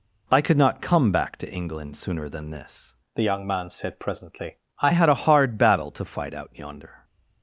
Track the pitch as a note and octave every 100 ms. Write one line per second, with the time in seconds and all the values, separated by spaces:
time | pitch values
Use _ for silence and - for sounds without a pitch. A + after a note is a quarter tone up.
0 | _ _ _ C3+ D3 D3 C3+ - - F3
1 | A#2+ F2 D2 - - F#2 F2 D#2 D2 D2
2 | - E2 D2+ D2+ D2+ D2+ - - - _
3 | _ - G#2+ G2 G2 F#2+ F2+ - F#2+ -
4 | - F#2 E2+ - E2+ _ _ _ C#3+ F3
5 | D#3+ C#3 - D3+ C3+ G#2+ A#2 F#2 D2 -
6 | - - C#2+ D2 C#2 - D2 D2 - -
7 | _ _ _ _